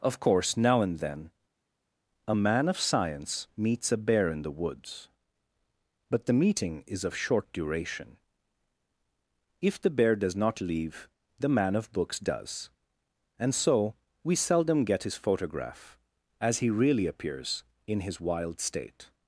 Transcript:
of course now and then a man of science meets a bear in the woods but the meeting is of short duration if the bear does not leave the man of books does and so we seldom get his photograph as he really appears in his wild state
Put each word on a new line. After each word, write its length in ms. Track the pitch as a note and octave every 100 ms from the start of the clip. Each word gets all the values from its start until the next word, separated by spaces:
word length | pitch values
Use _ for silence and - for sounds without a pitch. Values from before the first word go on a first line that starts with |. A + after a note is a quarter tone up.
of 180 | C3 B2
course 380 | B2+ F#2 - -
now 240 | A#2+ B2
and 160 | G2 D#2+
then 320 | D2+ D2 E2 _ _ _ _ _ _ _ _ _ -
a 80 |
man 360 | G#2+ G#2 A#2 D#3+
of 100 | F#3
science 680 | - B2+ F2 C#2+ D2+ - - -
meets 340 | A2 A#2 -
a 60 | A2+
bear 320 | G#2+ A2 F2+
in 120 | D#2
the 100 | D2+
woods 580 | D2 E2 C2 - - - _ _ _ _ _ _ _ _ _ _
but 160 | A#2+ -
the 80 |
meeting 480 | B2 F#3+ G3+ F2+ D#2 -
is 180 | F#2+
of 120 | F#2 -
short 360 | - A#2 -
duration 680 | - D2+ D#2+ D#2 - A1+ - _ _ _ _ _ _ _ _ _ _ _ _ _ _
if 220 | F#3+ -
the 80 | F#3+
bear 260 | C3 A2+ G#2+
does 180 | F#2+
not 280 | F#2+ A2 -
leave 480 | F2+ E2 D#2+ - - _ _ _
the 120 | C#3+
man 260 | B2 F#2+ G#2
of 160 | A2+
books 260 | F#2+ E2+ -
does 500 | - B1+ - - - _ _ _ _ _ _ _
and 160 | B2
so 420 | - - B2 G#2 - _ _
we 100 | D#3+
seldom 520 | F3 - E3+ D#3+ D#3 G#2+
get 180 | F#2+
his 140 | G#2 -
photograph 840 | - F#2+ E2+ D#2 B1 - - - _ _ _ _
as 200 | A2+ A#2
he 100 | A#2+
really 380 | G#2+ C3+ B2+ F2
appears 560 | - D#2+ C2+ B1+ - _ _ -
in 140 | G#2
his 180 | F#2+ E2+
wild 400 | E2+ E2+ E2+ D#2+
state 500 | - D#2 A#1+ _ - _